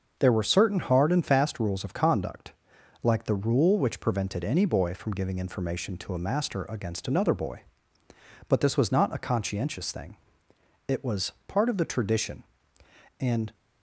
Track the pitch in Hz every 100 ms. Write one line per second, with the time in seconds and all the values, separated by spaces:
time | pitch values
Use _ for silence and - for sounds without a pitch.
0 | _ _ 135 113 104 190 220 202 - 131
1 | 151 180 - 135 143 - 107 95 - -
2 | 165 123 90 - - _ _ _ - _
3 | 117 113 - 101 110 120 170 202 127 -
4 | - 92 95 92 90 147 202 107 87 85
5 | 110 95 95 92 92 - 87 87 - 87
6 | - 87 90 135 - 98 87 104 92 85
7 | - 151 208 95 69 58 - _ _ _
8 | _ - - - - 127 143 - 113 131
9 | 196 127 - 120 - 101 143 - - 73
10 | 76 - _ _ _ _ _ _ - 135
11 | 131 101 - _ - 202 233 202 165 -
12 | 101 110 - 73 - _ _ _ _ -
13 | - _ 127 117 110 _ _ _